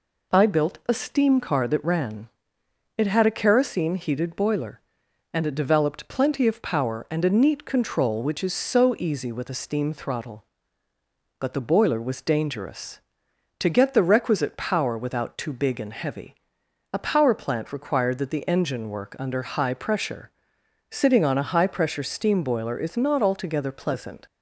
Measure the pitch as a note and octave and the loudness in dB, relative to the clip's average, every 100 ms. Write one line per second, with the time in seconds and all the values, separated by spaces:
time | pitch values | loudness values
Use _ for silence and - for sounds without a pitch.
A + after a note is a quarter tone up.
0 | _ _ _ F#3 G#3+ D#3+ D#3 - - A#3 | _ _ _ 4 6 4 0 -2 -2 -2
1 | - - C#4 C4 - C#3 A#2+ D3 E3 F3 | 0 2 4 4 2 0 2 0 0 -2
2 | A#2+ G#2+ A#2 _ _ _ _ _ _ - | -2 -6 -14 _ _ _ _ _ _ -2
3 | G#3 G#3+ A3 A3 G#3 A3+ C#4 - D#3+ F3+ | 2 4 2 4 4 4 2 -2 -2 -2
4 | - C#3 E3+ - G#3 G#3 A2 A#2 _ _ | -2 -2 -2 -2 0 0 -4 -10 _ _
5 | _ _ _ D#3+ D3+ C#3+ C3+ D#3 D3 - | _ _ _ -4 -2 -2 2 2 2 -4
6 | - - D4 D4 A#3 G#3+ - D#3+ B2 A2+ | -10 0 0 2 0 0 -4 -2 -2 -4
7 | - E3 F#3 G#3 C#4+ C#4+ - B3+ A#3 - | -4 0 2 4 4 2 -2 -2 0 0
8 | B2 A2 C3 D3+ F#3 - - B3 B3+ A#3 | 0 0 -2 -2 -4 -6 0 4 4 2
9 | F3 C#3 B2 A#2 B2 B2+ - D3 D3 D3+ | -2 -2 -4 -6 -8 -8 -4 -2 -2 -4
10 | - B2 A#2 G#2+ _ _ _ _ _ _ | -6 -6 -6 -14 _ _ _ _ _ _
11 | _ _ _ _ C3 C#3 A#2 F3 G#3 A2+ | _ _ _ _ -4 -4 2 4 4 0
12 | A#2 B2+ - D3+ D3+ A#2+ F#2 - - - | -4 -4 0 0 0 -6 -10 -12 -16 -18
13 | _ _ _ _ _ _ F3+ D#3+ C4 A#3+ | _ _ _ _ _ _ 0 4 4 4
14 | E3+ A3 - G#3 D3+ - - F3 C3 A#2 | 4 2 2 0 0 -6 -2 0 0 -2
15 | B2 B2 A#2+ - - B2 C#3 B2 G#2+ A2 | -4 -4 -6 -8 -8 -2 -2 -2 -8 -8
16 | D3+ B2+ - _ _ _ _ _ _ - | -8 -8 -14 _ _ _ _ _ _ -8
17 | - D4+ D4 G#3 - A#2+ A2 C#3 - C#3 | 0 4 4 2 -2 -4 -4 -10 -2 0
18 | B2 B2+ C3+ D#3 - F3+ D#3 B2+ A2 G#2 | 2 0 -4 -4 0 0 0 -4 -4 -6
19 | G2 - C3 B2+ B2+ - B2+ B2+ - G#3+ | -8 -8 -4 -4 -4 -2 -2 -2 -2 -2
20 | - G2+ - _ _ _ _ _ _ - | -4 -10 -14 _ _ _ _ _ _ 0
21 | C4+ A#3+ D3+ C3+ C#3 F3+ F#3 - D#3 - | 4 4 4 2 2 2 2 0 -2 -2
22 | C3 - G#3+ G3 C3 A#2 A2+ A#2+ E3 A#3+ | -8 -2 0 0 0 -2 -2 -4 -4 -2
23 | C#4 D4 G3+ G3 E3 D3+ C3+ - - B2+ | 0 2 0 0 -4 -4 -4 -6 -6 -6
24 | - E2+ - _ | -8 -16 -20 _